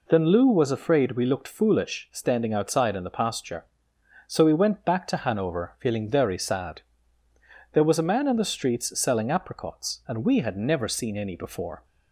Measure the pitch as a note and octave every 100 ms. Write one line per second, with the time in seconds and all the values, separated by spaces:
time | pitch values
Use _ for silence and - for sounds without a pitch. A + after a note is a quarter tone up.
0 | - E3 D#3+ G#3+ C4 G3 C#3 C3+ - D#3+
1 | B2+ A#2+ B2 C3 - - G#3+ C#3+ F2 -
2 | - - - A#2+ A2+ G#2+ G2+ C#3 A#2 G2
3 | F2+ - A#2 A#2 - E2 _ _ _ _
4 | _ - _ - D#3+ D#3 G#3 G3+ - F#3
5 | - E3+ C3 G#2+ F#2 E2+ F2 _ B2 A2+
6 | G#2+ C#3 A#2 F2+ - F#2+ F2 D2+ _ _
7 | _ _ _ _ _ - _ D3+ D3+ E3
8 | D#3+ A3+ C#4+ A2+ G#3 - C3+ A#2+ - -
9 | - A#2 A2+ F3 - - - - - -
10 | - A2+ E3 C4 A#2+ F#2 A#2+ D#3+ G#2+ -
11 | A#2 G#2 G2+ E2+ F2+ - F2 D#2 _ _
12 | _